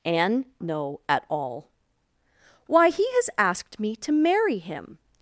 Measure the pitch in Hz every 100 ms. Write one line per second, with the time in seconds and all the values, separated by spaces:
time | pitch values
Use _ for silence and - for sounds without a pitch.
0 | 165 165 180 240 262 _ 170 151 143 143
1 | - 139 - 151 135 123 - _ _ _
2 | _ _ _ _ _ _ - 330 339 -
3 | 466 508 - - 190 - - - 214 220
4 | - 302 320 392 440 214 170 160 - 160
5 | _ _